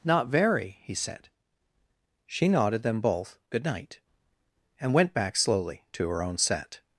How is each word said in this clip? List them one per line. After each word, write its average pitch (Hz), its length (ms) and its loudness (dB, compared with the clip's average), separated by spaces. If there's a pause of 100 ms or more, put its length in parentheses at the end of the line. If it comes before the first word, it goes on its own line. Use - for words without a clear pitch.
"Not 165 240 2
very," 139 540 0
he - 140 -10
said. - 340 -8 (960)
She - 220 0
nodded 113 380 2
them 113 180 0
both 95 380 0 (120)
"Good 117 140 -4
night', 110 360 -6 (800)
and 131 140 -2
went 175 200 4
back 95 220 -2
slowly 92 580 0
to 85 140 -2
her 85 140 -2
own 90 140 -4
set. - 440 -4 (180)